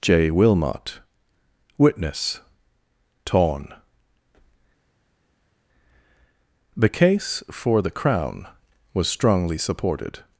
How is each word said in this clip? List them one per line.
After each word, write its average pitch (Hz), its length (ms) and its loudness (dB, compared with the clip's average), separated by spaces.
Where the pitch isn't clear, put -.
"J. 82 300 2
Wilmot. 85 680 0
Witness - 640 0
(Torn)" 76 480 0
The 113 140 4
case - 640 0
for 113 300 0
the 87 80 -2
Crown 82 580 -4
was 87 120 -2
strongly 90 520 0
supported. - 680 -6